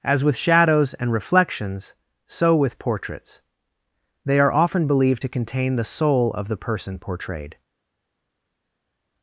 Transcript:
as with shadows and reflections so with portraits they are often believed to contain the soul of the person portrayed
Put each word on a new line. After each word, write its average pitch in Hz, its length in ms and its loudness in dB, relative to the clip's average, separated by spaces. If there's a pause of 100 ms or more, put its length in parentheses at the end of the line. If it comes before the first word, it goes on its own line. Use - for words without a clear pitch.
as 139 200 0
with 147 120 2
shadows 160 600 2
and 120 160 -4
reflections 107 840 -2 (300)
so 170 300 2
with 143 240 0
portraits - 640 -6 (840)
they 139 140 2
are 143 120 4
often 165 360 0
believed 135 360 2
to 127 80 -4
contain 131 460 -2
the 117 100 -2
soul 131 480 0
of 101 140 -6
the 104 100 -4
person 98 420 -6
portrayed 82 580 -8 (1700)